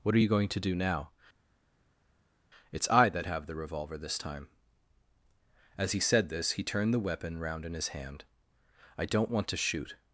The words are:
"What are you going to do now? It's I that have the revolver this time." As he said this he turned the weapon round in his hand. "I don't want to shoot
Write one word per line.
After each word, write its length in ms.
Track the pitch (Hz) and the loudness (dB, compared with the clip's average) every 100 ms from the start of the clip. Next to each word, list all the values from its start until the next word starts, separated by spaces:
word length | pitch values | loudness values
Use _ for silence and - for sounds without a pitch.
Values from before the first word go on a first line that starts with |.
"What 120 | 104 | 6
are 40 | 110 | 6
you 120 | 110 | 6
going 200 | 104 101 | 6 4
to 100 | 104 | 0
do 160 | 95 | 0
now? 360 | 90 92 80 82 _ - _ _ _ _ _ _ _ _ _ _ _ _ - _ | 2 2 0 -4 _ -20 _ _ _ _ _ _ _ _ _ _ _ _ -20 _
It's 160 | 76 - | -6 2
I 220 | 120 117 | 6 6
that 160 | - 90 | 2 -2
have 200 | 82 76 | -4 -4
the 100 | 80 | -8
revolver 420 | 80 78 76 78 | -6 -6 -6 -8
this 200 | 76 - | -6 -6
time." 300 | 80 71 71 _ _ _ _ _ _ _ _ _ _ _ _ - | -6 -8 -12 _ _ _ _ _ _ _ _ _ _ _ _ -4
As 160 | 95 | -2
he 80 | 101 | 0
said 300 | - 117 85 | 4 2 2
this 220 | 82 82 | -4 -4
he 120 | - | -4
turned 300 | 95 104 107 | -2 0 2
the 120 | 120 98 | 0 0
weapon 340 | 82 85 82 | -4 -6 -4
round 260 | 82 80 82 | -4 -4 -6
in 80 | |
his 140 | 82 - | -6 -6
hand. 360 | 73 69 73 - _ _ _ _ _ - - | -6 -10 -12 -18 _ _ _ _ _ -16 -6
"I 80 | |
don't 260 | 80 107 113 | 0 2 2
want 160 | 113 - | 0 -2
to 100 | 92 | -2
shoot 380 | - 78 - - _ | -2 -4 -8 -14 _